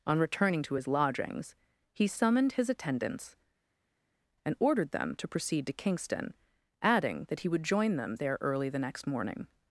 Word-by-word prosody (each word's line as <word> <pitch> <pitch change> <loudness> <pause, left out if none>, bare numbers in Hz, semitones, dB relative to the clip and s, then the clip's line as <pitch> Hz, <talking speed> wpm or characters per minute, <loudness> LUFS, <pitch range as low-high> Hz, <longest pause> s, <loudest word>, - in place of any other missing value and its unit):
On 150 +1 +3
returning 165 0 +3
to 140 - -4
his 135 0 -3
lodgings, 140 -1 0 0.4
he 210 - +2
summoned 245 +6 +4
his 250 0 +1
attendants, 140 - -3 1.1
and - - -1
ordered - - +3
them - - -2
to - - -7
proceed 150 -4 -2
to 135 - -3
Kingston, 185 -1 -3 0.5
adding - - +3
that - - -4
he 180 - -1
would 170 -1 0
join 205 +2 +2
them 125 - -4
there 135 0 -1
early 135 0 0
the 140 0 -4
next 135 +1 -5
morning. 135 -4 -4
155 Hz, 165 wpm, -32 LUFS, 135-200 Hz, 1.1 s, summoned